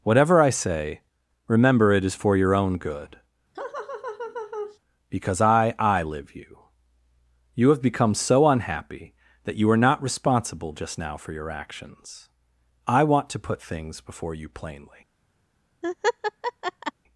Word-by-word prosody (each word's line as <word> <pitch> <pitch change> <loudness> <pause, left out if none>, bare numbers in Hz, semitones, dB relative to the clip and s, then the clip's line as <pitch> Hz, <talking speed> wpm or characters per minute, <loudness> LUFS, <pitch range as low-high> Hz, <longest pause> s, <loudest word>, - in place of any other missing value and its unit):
Whatever 145 - +6
I 145 - +6
say, 80 -10 -4 0.5
remember 115 -2 +5
it 100 -1 +2
is 95 0 -2
for 100 +2 +1
your 95 0 +3
own 95 -2 0
good, - - -10 1.9
because - - -4
I 110 +1 +4
I 100 -3 +2
live 75 -3 -9
you. - - -20 0.9
You 125 +4 +4
have 150 -1 +4
become 120 -4 +1
so 135 +8 +4
unhappy 125 -9 -2 0.3
that - - -7
you 110 0 +1
are 115 - +5
not 130 +5 +4
responsible 120 - -2
just - - -10
now - - -8
for - - -13
your 80 +1 -9
actions. 75 -5 -14 0.6
I 150 - +5
want 145 -2 +2
to - - -7
put - - -7
things 80 -1 -11
before 80 -1 -11
you 80 0 -13
plainly. 75 -3 -16
105 Hz, 135 wpm, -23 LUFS, 80-125 Hz, 1.9 s, Whatever